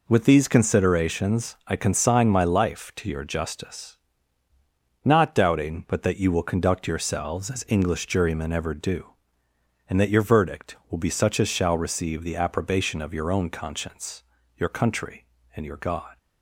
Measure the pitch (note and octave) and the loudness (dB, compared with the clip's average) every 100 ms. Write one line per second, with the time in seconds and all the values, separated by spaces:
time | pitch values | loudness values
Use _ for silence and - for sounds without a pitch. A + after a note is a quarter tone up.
0 | _ A2+ B2 C#3 C3 C3 A2 G#2+ F#2 F2 | _ 4 8 6 6 4 6 4 4 2
1 | D#2+ - G2 A#2 - - - F#2+ G2 F2+ | 0 -2 -2 -2 -4 -16 -8 -2 0 2
2 | - A#2+ A2+ G2 F2 F2+ G#2+ C#2+ - - | 2 4 4 4 4 2 0 -4 -16 -12
3 | - C#2+ D2 D#2+ D#2 - - - - _ | -8 -8 -6 -6 -6 -10 -14 -16 -18 _
4 | _ _ _ _ _ _ _ _ _ _ | _ _ _ _ _ _ _ _ _ _
5 | B2+ D#3 D3+ - F#2 E2 D2+ E2+ - F#2 | 2 4 4 2 2 2 -4 -8 -6 -4
6 | F#2 F2+ F#2+ E2+ - F#2+ F#2 F#2 - E2 | -2 0 0 0 -2 0 0 0 -4 -6
7 | - D#2 D2 E2+ G2 B2+ - G#2 F2+ E2 | -4 -6 -6 -8 -8 -10 -2 0 0 -2
8 | - F#2 E2+ D#2+ D#2+ E2 D#2+ D#2 F#2+ F2 | -2 0 0 0 -4 -4 -4 -6 -6 -6
9 | - _ _ _ _ _ _ _ _ F#2 | -10 _ _ _ _ _ _ _ _ 0
10 | G2+ G#2+ G2 A2+ E2+ C#2+ - - _ E2+ | 4 2 6 4 4 -4 -16 -20 _ -4
11 | E2+ - A2 - G#2+ - F2+ E2 E2 - | -2 0 0 2 -2 0 0 0 -2 -4
12 | E2 D#2 E2+ E2 F2 - E2 F#2+ - D#2+ | -4 -6 -6 -4 -2 -2 0 -2 -2 -6
13 | D2 D#2+ D#2 G2 F2 - D#2+ D2 - - | -8 -6 -2 -2 -2 -6 -10 -10 -12 -12
14 | - - _ _ _ _ F2 - A#2 - | -16 -16 _ _ _ _ -6 0 0 0
15 | - - _ _ _ - D2+ C#2 F2 E2 | -10 -16 _ _ _ -14 -12 -8 -6 -6
16 | - - _ _ | -8 -20 _ _